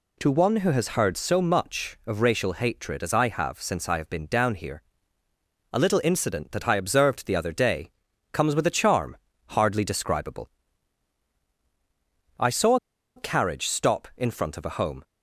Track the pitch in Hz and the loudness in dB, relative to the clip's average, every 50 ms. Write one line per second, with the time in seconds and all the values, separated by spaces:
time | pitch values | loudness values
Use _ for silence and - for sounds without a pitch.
0 | _ _ _ _ - 147 135 156 175 202 220 220 185 190 139 127 104 - - 123 | _ _ _ _ 0 2 4 4 4 4 2 2 2 2 2 2 0 0 0 2
1 | 107 95 87 - - - 175 185 185 170 175 160 - - - - - - - _ | 2 2 0 -2 -2 0 0 2 2 2 0 0 0 -2 -8 -8 -8 -10 -12 _
2 | _ - 107 104 117 120 110 - - 95 87 - 120 120 - _ - - 78 69 | _ -6 -2 2 2 2 2 2 -2 -4 -2 -2 -2 -4 -4 _ -8 -8 -6 -6
3 | 87 85 110 110 123 117 - - 82 64 65 - - - 98 85 - - 87 80 | -4 0 2 2 2 0 0 -2 -4 -4 -4 -8 -6 -6 -6 -4 -2 -2 -4 -4
4 | 80 _ 87 82 78 76 - 120 123 123 107 87 82 69 69 71 _ _ _ _ | -4 _ -8 -8 -4 -2 0 2 2 0 -2 -4 -8 -10 -12 -12 _ _ _ _
5 | _ _ _ _ _ _ _ _ _ _ _ _ _ _ - 123 151 196 208 180 | _ _ _ _ _ _ _ _ _ _ _ _ _ _ -4 -2 0 2 2 2
6 | - 165 170 - - 131 - 78 73 - - 104 - 120 110 101 92 95 131 135 | 2 2 0 0 -2 -4 -4 -6 -8 -6 -8 -4 0 0 0 0 0 2 2 4
7 | 143 139 123 - - - 95 87 82 85 82 - 127 117 87 71 - - _ _ | 4 4 2 -2 -4 0 0 0 0 -2 -2 0 0 2 0 -2 -6 -14 _ _
8 | _ _ _ _ _ _ - - 151 156 147 156 151 175 - - - 214 170 101 | _ _ _ _ _ _ -2 0 2 2 2 2 0 0 0 2 4 4 4 4
9 | 76 62 - _ _ _ _ _ _ - - 117 107 107 98 107 104 90 95 - | 0 -4 -12 _ _ _ _ _ _ -4 2 2 2 4 2 0 0 0 -2 -4
10 | - - 85 76 76 - 65 - 57 _ _ _ _ _ _ _ _ _ _ _ | -2 -2 -2 -2 -2 -6 -10 -10 -14 _ _ _ _ _ _ _ _ _ _ _
11 | _ _ _ _ _ _ _ _ _ _ _ _ _ _ _ _ _ _ _ _ | _ _ _ _ _ _ _ _ _ _ _ _ _ _ _ _ _ _ _ _
12 | _ _ _ _ _ _ _ - 120 123 - - - 220 247 254 _ _ _ _ | _ _ _ _ _ _ _ -2 -2 0 0 4 4 4 4 4 _ _ _ _
13 | _ _ _ - - - - 147 110 90 73 65 - - - - - 127 110 - | _ _ _ -14 -8 -2 0 0 0 0 -2 -4 -4 -4 -4 2 2 2 2 2
14 | - - - - 127 120 - - 85 78 - 78 73 82 - - 101 78 67 65 | -4 -18 -8 -4 -4 -4 -2 -2 -4 -4 -4 -8 -8 -8 -4 -2 -4 -4 -4 -10
15 | - _ _ _ | -16 _ _ _